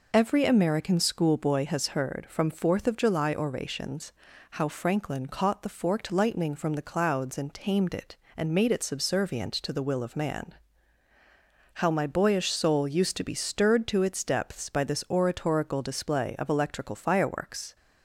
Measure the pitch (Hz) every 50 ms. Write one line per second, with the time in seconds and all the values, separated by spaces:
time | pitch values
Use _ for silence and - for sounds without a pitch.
0 | _ _ - 220 233 - - 285 277 - 254 214 175 160 151 156 - - 185 170
1 | - - - - 170 160 156 147 - 143 143 135 139 147 156 139 - - - 156
2 | 135 131 - - - - - - 160 160 - - - 165 180 202 - 254 220 -
3 | - 226 190 160 147 151 151 - 151 147 127 - - - - - - - 135 156
4 | - - _ _ - - - - - _ - - 160 147 - - - 175 190 208
5 | - - 143 135 131 135 - - 190 196 202 - - 214 - - - 170 196 220
6 | - - 180 185 208 226 - - 170 151 143 143 - 156 151 147 - - - 170
7 | 170 165 143 131 131 127 - - 139 147 _ - - 196 196 202 190 170 - -
8 | - _ - _ _ - - - 165 160 160 185 226 247 202 - - - 156 139
9 | - - 180 190 202 180 - 117 - - - - - - 143 143 135 139 139 127
10 | 120 120 - 147 156 139 - - - - - - _ _ _ _ _ _ _ _
11 | _ _ _ _ _ _ _ _ _ _ _ _ _ _ _ - - 170 160 156
12 | 147 147 - 175 196 214 208 185 180 - - - - 160 151 143 143 143 139 170
13 | 185 - - - - - - - - - - - 208 214 226 233 226 - - 190
14 | 185 190 - - - - 135 117 - _ - - - - - 147 143 139 147 -
15 | - _ - 180 180 180 175 - - 170 156 156 151 - 147 135 131 135 131 -
16 | - - 151 139 120 - - - 135 131 151 147 143 - - - - - 104 -
17 | - 160 180 196 160 123 - - - _ - - - - - _ _ _ _ _